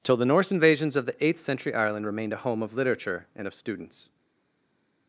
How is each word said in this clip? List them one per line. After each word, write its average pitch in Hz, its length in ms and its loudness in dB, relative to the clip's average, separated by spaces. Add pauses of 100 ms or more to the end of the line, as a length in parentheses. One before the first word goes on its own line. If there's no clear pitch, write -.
Till 127 140 6
the 120 80 2
Norse 160 260 4
invasions 156 440 4
of 127 100 0
the - 200 -2
eighth 165 140 0
century - 340 -4
Ireland 107 320 0
remained 107 280 -4
a 104 40 -6
home 113 260 -2
of 107 100 -8
literature 110 640 -2
and 101 120 -8
of 95 80 -8
students. 87 560 -10 (960)